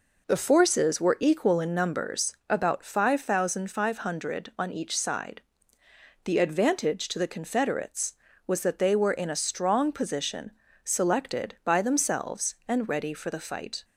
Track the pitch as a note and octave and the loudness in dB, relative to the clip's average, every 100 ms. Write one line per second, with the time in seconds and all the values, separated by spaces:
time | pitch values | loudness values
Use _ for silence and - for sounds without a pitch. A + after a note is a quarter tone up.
0 | _ _ - F#3 - D4+ F4+ - D3+ D#3 | _ _ 0 0 6 6 6 4 2 4
1 | E3+ - C#4 D#4 G#3+ E3+ E3 F3 F3+ D#3 | 2 4 4 4 4 2 2 0 0 0
2 | - - - - _ G3+ F3+ - - G#3 | -4 -4 -6 -6 _ 0 2 0 -2 0
3 | G#3+ C#4 - G3 F#3 F#3+ F#3+ - G#3+ A3+ | 2 0 0 0 0 -2 -6 -2 -2 -2
4 | G3 E3 D3+ - - - F#3 - D#3+ - | -6 -4 -6 -6 -8 -8 -6 -6 -4 -4
5 | - C3+ - - _ _ _ _ _ - | -2 -4 -6 -14 _ _ _ _ _ -20
6 | - _ - E3+ F3 D#3 A#3+ F#4 D#3 D#3 | -20 _ 0 2 2 2 2 2 0 -2
7 | - E3 F3 F3+ D#3+ A#3 C4 D3+ - - | -6 -4 -4 -4 -2 0 0 -2 -6 -6
8 | - _ _ _ - F#3 F#3 - F#3 G#3 | -6 _ _ _ -4 0 0 2 2 4
9 | G3+ - E3+ D3 - - F3+ A3 D4 D4 | 2 0 -4 -4 -4 -2 2 2 2 -2
10 | C4 C#3+ - E2+ G#3 _ _ _ - - | -4 -2 -4 -8 -12 _ _ _ -6 0
11 | F3 A3 - B2 G#3 - - E3+ G#3+ C#4 | 2 2 0 -6 -6 -6 0 2 2 0
12 | - D#3+ - - - - - B3 A3 D3+ | 0 -2 -4 -6 -6 -8 -4 -2 0 -2
13 | D3+ D3+ E3+ D#3+ - E2+ D#2+ - - | -4 -6 -6 -8 -8 -10 -8 -12 -14